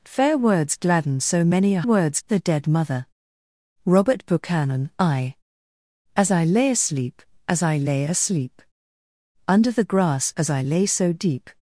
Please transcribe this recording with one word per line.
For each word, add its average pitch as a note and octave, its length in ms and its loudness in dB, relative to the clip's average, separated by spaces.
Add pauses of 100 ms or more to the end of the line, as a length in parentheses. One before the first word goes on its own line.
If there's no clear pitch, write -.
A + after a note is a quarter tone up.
Fair D4 320 0
words G3+ 380 2
gladden D#3 440 0
so E3+ 240 0
many F#3+ 320 2
a F3+ 80 -2
words. F#3 460 0
THE G3 120 0
DEAD D3+ 280 -2
MOTHER: D3+ 380 -2 (800)
Robert G3 400 2
buchanan D3 640 -2 (100)
I C3+ 360 -2 (760)
As G3 160 2
I E3+ 140 2
lay A3 240 2
asleep, C3+ 540 -4 (260)
as F3+ 140 0
I D#3 160 0
lay C#3 260 -2
asleep. D#3 560 -4 (880)
Under A3+ 240 4
the A3 140 0
grass E3+ 500 0
as D#3+ 140 -2
I C3+ 120 -2
lay D#3+ 280 -2
so F3 260 0
deep. D#3+ 380 -4 (180)